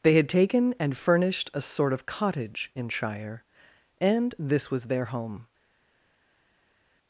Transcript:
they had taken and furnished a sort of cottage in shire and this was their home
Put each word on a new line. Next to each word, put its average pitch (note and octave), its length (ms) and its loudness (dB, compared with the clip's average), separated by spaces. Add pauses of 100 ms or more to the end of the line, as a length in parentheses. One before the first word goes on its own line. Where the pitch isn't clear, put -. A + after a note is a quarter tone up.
they D#3+ 100 6
had D#3 160 4
taken A#3+ 500 4
and C#3+ 180 -2
furnished F3+ 560 2
a C#3+ 80 -6
sort C#3 320 -2
of - 140 -6
cottage D3 680 -6
in A#2+ 160 -8
shire G#2+ 540 -6 (560)
and A#3 400 2
this C#3+ 320 0
was B2 140 -2
their B2+ 200 -2
home A2+ 420 -8 (1600)